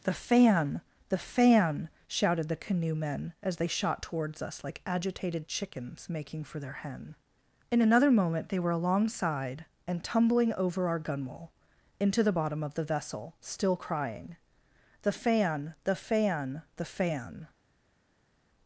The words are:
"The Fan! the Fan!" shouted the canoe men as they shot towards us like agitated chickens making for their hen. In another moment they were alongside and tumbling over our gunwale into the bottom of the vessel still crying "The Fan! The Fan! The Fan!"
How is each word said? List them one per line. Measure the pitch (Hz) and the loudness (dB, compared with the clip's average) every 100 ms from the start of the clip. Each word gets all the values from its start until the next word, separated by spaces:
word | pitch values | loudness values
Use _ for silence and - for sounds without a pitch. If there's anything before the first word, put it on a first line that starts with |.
"The | - | -4
Fan! | 170 - 247 240 185 147 160 _ _ _ | -4 2 6 8 6 0 -4 _ _ _
the | 185 | -4
Fan!" | - - 247 226 170 143 156 _ _ | -2 4 8 8 4 -2 -8 _ _
shouted | - 190 170 156 | 0 2 2 -2
the | |
canoe | 160 - 180 165 | -6 -2 -2 0
men | 160 151 139 160 - | -2 -4 -4 -8 -6
as | 190 165 | -6 -2
they | 165 | -2
shot | - 180 - | -2 -2 -4
towards | - 165 151 156 | -6 -4 -4 -6
us | - - | -10 -8
like | 143 - | -10 -10
agitated | - 180 190 190 180 165 156 | -4 -2 -4 -4 -6 -6 -6
chickens | - 196 - 123 - - | -8 -8 -8 -10 -12 -8
making | 160 147 156 | -8 -6 -10
for | 147 151 | -8 -10
their | 135 135 147 | -10 -10 -10
hen. | 127 156 - _ _ _ _ _ | -10 -14 -18 _ _ _ _ _
In | 240 | 4
another | 220 240 285 | 6 6 8
moment | 226 175 165 - | 6 4 0 -2
they | 185 | -2
were | 175 | 0
alongside | 170 175 190 220 - 175 143 131 139 160 _ - | 0 2 2 0 0 -2 -2 -4 -8 -14 _ -6
and | 175 | -6
tumbling | - 226 233 240 233 | -2 2 4 4 2
over | - 185 175 180 | 0 -2 0 -2
our | 165 | -2
gunwale | 160 139 127 156 165 _ _ _ _ _ | -4 -6 -6 -10 -16 _ _ _ _ _
into | 202 214 | 0 4
the | 214 | 2
bottom | 170 156 151 | 2 -2 -2
of | 151 | -4
the | 156 | -4
vessel | 151 151 - 113 123 _ | -2 -2 -2 -10 -10 _
still | - - 190 180 | -16 -2 0 0
crying | - 156 131 107 - 170 _ _ _ _ _ _ | -2 -4 -4 -8 -14 -18 _ _ _ _ _ _
"The | 208 | -4
Fan! | - 240 226 185 151 151 - | -2 0 2 2 -2 -6 -6
The | - | -4
Fan! | 185 - 220 208 160 131 147 - | -4 0 2 2 0 -4 -8 -12
The | - | -10
Fan!" | 170 - 180 147 110 - 156 _ _ _ _ _ _ _ _ _ _ _ | -10 -2 -2 -2 -8 -14 -16 _ _ _ _ _ _ _ _ _ _ _